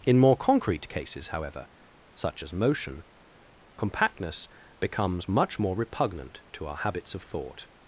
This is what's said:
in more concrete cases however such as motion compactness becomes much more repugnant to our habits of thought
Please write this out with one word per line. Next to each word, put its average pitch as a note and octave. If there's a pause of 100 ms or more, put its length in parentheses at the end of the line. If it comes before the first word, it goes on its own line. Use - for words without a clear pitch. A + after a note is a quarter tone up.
in B2
more C3
concrete G#3
cases -
however D2 (480)
such -
as D#2
motion F#2 (720)
compactness - (320)
becomes F#2
much G#2+
more F#2+
repugnant F#2+ (120)
to -
our D2
habits -
of F#2+
thought - (200)